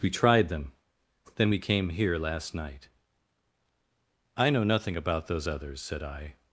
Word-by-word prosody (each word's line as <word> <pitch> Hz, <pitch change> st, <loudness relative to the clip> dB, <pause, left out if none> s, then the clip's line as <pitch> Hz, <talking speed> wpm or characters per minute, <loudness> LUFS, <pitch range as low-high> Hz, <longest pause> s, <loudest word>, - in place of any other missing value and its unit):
We 95 Hz, -, +2 dB
tried 115 Hz, 0 st, +5 dB
them 75 Hz, -5 st, -7 dB, 0.6 s
then 105 Hz, -2 st, +4 dB
we 100 Hz, -2 st, +2 dB
came 95 Hz, -2 st, +1 dB
here 85 Hz, -1 st, 0 dB
last 80 Hz, 0 st, -5 dB
night." 75 Hz, -3 st, -10 dB, 1.5 s
"I 145 Hz, -, +5 dB
know 125 Hz, -7 st, +3 dB
nothing 110 Hz, -4 st, +1 dB
about 80 Hz, 0 st, -2 dB
those 85 Hz, -2 st, -4 dB
others," 70 Hz, -3 st, -7 dB
said 75 Hz, +2 st, -7 dB
I. 75 Hz, 0 st, -11 dB
85 Hz, 155 wpm, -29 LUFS, 75-105 Hz, 1.5 s, tried